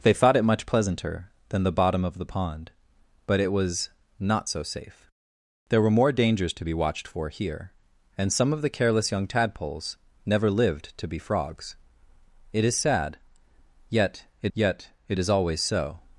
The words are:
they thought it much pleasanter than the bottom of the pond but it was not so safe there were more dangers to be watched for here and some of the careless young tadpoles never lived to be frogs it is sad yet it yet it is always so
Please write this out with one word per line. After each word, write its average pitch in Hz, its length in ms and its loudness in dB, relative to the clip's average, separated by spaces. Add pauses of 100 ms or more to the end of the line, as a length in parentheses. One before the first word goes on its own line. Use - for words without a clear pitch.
they 107 120 6
thought 127 220 6
it 117 80 4
much 110 220 2
pleasanter 90 640 -2 (180)
than 98 140 -2
the 92 80 2
bottom 92 320 2
of 90 140 -4
the 90 80 -8
pond 82 460 -8 (560)
but 98 120 2
it 95 120 0
was 92 380 -2 (300)
not 101 300 -2
so 78 160 -6
safe - 440 -12 (640)
there 113 120 4
were 107 100 4
more 127 220 4
dangers 110 420 2
to 87 100 -10
be 82 80 -2
watched 80 340 -2
for 78 220 -6
here 85 440 -8 (440)
and 98 160 0
some 135 200 2
of 151 80 -4
the 147 80 -2
careless 113 420 0
young 98 160 -2
tadpoles 85 720 -4 (280)
never 104 260 2
lived 98 460 0
to - 100 -8
be 80 120 -6
frogs 80 580 -6 (760)
it 110 120 2
is 120 120 0
sad 85 420 0 (720)
yet 107 360 0 (160)
it 101 120 -4
yet 104 380 -2 (160)
it 95 120 -2
is 90 100 0
always 87 320 0
so 80 400 -4 (180)